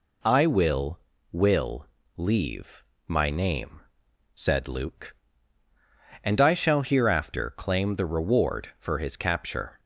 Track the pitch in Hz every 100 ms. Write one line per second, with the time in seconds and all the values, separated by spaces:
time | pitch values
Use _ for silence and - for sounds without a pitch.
0 | _ _ 110 131 165 104 82 67 69 82
1 | _ _ _ 85 101 90 60 58 - _
2 | _ - 87 113 69 50 - - _ _
3 | - 78 73 78 95 73 55 - _ _
4 | _ _ _ - - 71 67 64 67 _
5 | - _ _ _ _ _ _ _ _ _
6 | - - 101 104 143 175 - 147 131 135
7 | 117 82 - - 57 - - 92 101 98
8 | 87 80 85 123 78 53 - _ - 73
9 | 73 - 90 85 - 58 50 -